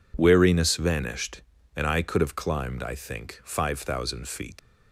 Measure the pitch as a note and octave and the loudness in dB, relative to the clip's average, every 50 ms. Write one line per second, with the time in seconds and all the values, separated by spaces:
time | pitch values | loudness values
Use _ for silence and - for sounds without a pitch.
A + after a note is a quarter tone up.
0 | _ _ - - - E2+ F2+ F2+ F#2 F#2 F2 E2+ E2 - - - D#2 E2+ E2 D2 | _ _ -2 4 8 8 8 8 8 6 6 4 2 0 0 0 0 0 0 0
1 | C2 A#1 A1+ - - - - - _ _ _ _ _ _ _ D2+ D2+ D2+ D#2 E2 | -4 -6 -6 -8 -10 -10 -12 -18 _ _ _ _ _ _ _ -4 -2 0 0 -2
2 | E2+ - - - E2 D2 - - - F2 D#2+ C#2+ C2 B1 B1+ A#1+ A#1 A#1 C2+ C#2 | -2 0 0 0 0 0 -2 -6 -4 -4 -4 -4 -4 -6 -8 -8 -8 -8 -10 -12
3 | - - B1 A1 A1+ - - - _ - - - D#2+ D2 D2 C#2 - - C2+ B1+ | -10 -12 -12 -12 -12 -14 -18 -18 _ -6 -4 -2 -2 -2 -2 -4 -6 -6 -6 -4
4 | B1 B1 C2+ A#1 A#1+ - - - - - - - _ _ _ _ _ _ | -4 -6 -8 -8 -10 -12 -10 -10 -12 -14 -14 -20 _ _ _ _ _ _